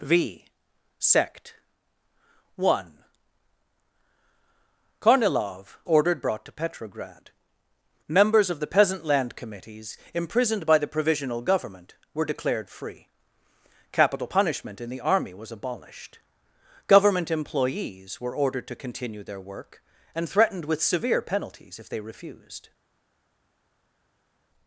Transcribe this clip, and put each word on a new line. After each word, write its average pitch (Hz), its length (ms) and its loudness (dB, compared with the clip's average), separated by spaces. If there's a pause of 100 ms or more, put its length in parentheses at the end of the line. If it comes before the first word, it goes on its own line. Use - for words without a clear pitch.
V, 143 440 0 (520)
Sect. - 600 0 (960)
One)... 101 480 0 (2000)
Kornilov 131 840 2
ordered 156 400 4
brought 113 220 -2
to - 80 -18
Petrograd. 101 800 -10 (760)
Members 208 440 4
of 151 100 -4
the 147 80 -2
Peasant 185 360 4
Land 139 300 0
Committees 107 640 -12 (160)
imprisoned 208 500 0
by 156 140 6
the 143 80 2
Provisional 143 560 -2
Government 110 540 -4 (180)
were 156 100 -2
declared 123 460 -2
free. - 380 -12 (840)
Capital 135 380 2
punishment 139 560 -2
in 120 80 -8
the 127 100 -8
army 139 340 -2
was 107 180 -12
abolished. - 680 -10 (680)
Government 190 440 6
employees 135 880 -4
were 123 160 -6
ordered 131 320 -2
to 123 80 -8
continue 113 480 -8
their 98 160 -10
work, 98 420 -14 (320)
and 170 140 -2
threatened 190 380 2
with 156 160 0
severe 175 400 0
penalties 135 580 -8
if 110 80 -18
they 110 140 -6
refused. - 680 -14 (2000)